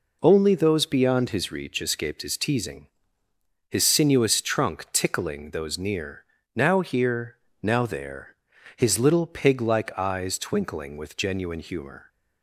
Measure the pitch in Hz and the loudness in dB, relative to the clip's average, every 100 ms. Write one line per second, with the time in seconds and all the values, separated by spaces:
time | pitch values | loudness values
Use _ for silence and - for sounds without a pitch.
0 | _ _ 147 196 202 175 160 156 - 135 | _ _ 6 6 6 4 2 2 2 2
1 | 127 127 123 98 - 73 71 - 85 - | 4 2 0 -2 -4 -8 -8 -6 -4 -2
2 | 76 - 73 - - 135 73 76 73 _ | -4 -6 -8 -6 -2 -2 -4 -12 -20 _
3 | _ _ _ _ _ _ _ 113 - - | _ _ _ _ _ _ _ 0 2 4
4 | 151 135 110 - - - 120 80 - - | 4 4 4 0 0 0 0 -2 -4 -2
5 | - - 85 71 76 82 78 80 98 95 | 0 -2 -6 -8 -8 -6 -6 -6 -4 -4
6 | 73 71 _ _ _ 113 143 190 175 127 | -6 -14 _ _ _ 0 2 2 0 0
7 | 123 120 117 _ _ _ 98 123 117 69 | 0 -2 -8 _ _ _ 0 2 0 -4
8 | 69 67 - _ _ _ - - 117 113 | -8 -12 -16 _ _ _ -20 0 0 4
9 | 131 170 165 - 139 131 113 110 - - | 4 4 0 2 2 4 2 0 0 -4
10 | 95 92 92 - - - 190 80 71 73 | -2 -2 -4 -6 -2 -2 -2 -8 -10 -12
11 | 78 - 95 95 90 82 - 87 69 64 | -12 -4 -4 -2 -4 -6 -8 -8 -8 -16
12 | - _ _ _ | -20 _ _ _